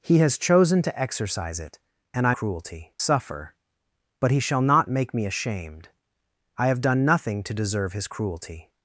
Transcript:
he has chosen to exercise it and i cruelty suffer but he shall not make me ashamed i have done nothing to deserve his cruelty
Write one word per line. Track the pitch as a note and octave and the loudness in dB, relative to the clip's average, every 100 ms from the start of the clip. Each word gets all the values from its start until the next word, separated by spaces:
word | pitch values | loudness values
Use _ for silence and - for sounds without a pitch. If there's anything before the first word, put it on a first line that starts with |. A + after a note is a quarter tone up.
he | - E3+ | 4 4
has | D#3 - | 4 0
chosen | - F3+ F3 F#3 | 4 6 6 4
to | - - | 0 -4
exercise | C3 - G#2 - E2+ E2 | -6 -4 -4 -4 -6 -8
it | D#2 - _ _ _ | -10 -16 _ _ _
and | B2 | 0
i | B2 | 2
cruelty | B2 A2 F2 - E2 D#2+ - | 2 -2 -6 -10 -16 -18 -8
suffer | - C#3 - D2 D#2 _ _ _ _ _ _ _ | 0 0 0 -14 -14 _ _ _ _ _ _ _
but | B2+ | 2
he | C#3 | 2
shall | - C3+ | 0 0
not | C3+ D3 - | 4 4 2
make | C3 C3 | -2 -2
me | A#2+ | -2
ashamed | G2+ - B2 G2 D#2+ D#2+ E2 _ _ _ _ _ _ - | -4 -4 -6 -6 -10 -16 -20 _ _ _ _ _ _ -2
i | B2+ | 0
have | B2+ | 2
done | C3 B2+ | 2 2
nothing | C#3 E3 - G#2 | 4 2 0 -6
to | F#2+ | -6
deserve | G#2+ G#2 G#2 F#2+ | -4 -2 -2 -4
his | G2+ - | -6 -10
cruelty | - G#2+ E2+ - D#2+ - _ | -6 -6 -6 -12 -16 -18 _